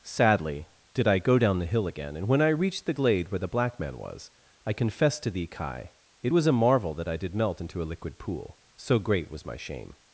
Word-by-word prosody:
'Sadly 80 - +2 0.3
did 125 -3 +1
I 100 -2 +5
go 125 +7 +5
down 100 -6 +3
the 90 - -3
hill 110 +2 0
again, 75 -3 -7
and 95 +5 -6
when 135 +3 +5
I 155 - +6
reached 185 +4 0
the 165 - 0
glade 120 -11 +2
where 95 - -3
the 95 - -4
black 120 +4 -1
man 70 -5 -6
was, - - -13 0.3
I 110 - -1
confess 140 +7 +1
to 120 - -3
thee, 90 -4 -5
Kai, 70 -7 -9 0.3
it 125 - 0
was 170 -2 +4
a 160 - +6
marvel 120 -8 +4
that 85 +2 -7
I 80 -1 -2
did 95 +2 -7
melt 105 -4 -1
into 85 0 -7
a - - -3
liquid 85 +2 -10
pool, - - -9 0.2
so - - +1
great - - -1
was - - -12
my - - -9
shame. - - -11
105 Hz, 245 wpm, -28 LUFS, 85-125 Hz, 0.3 s, I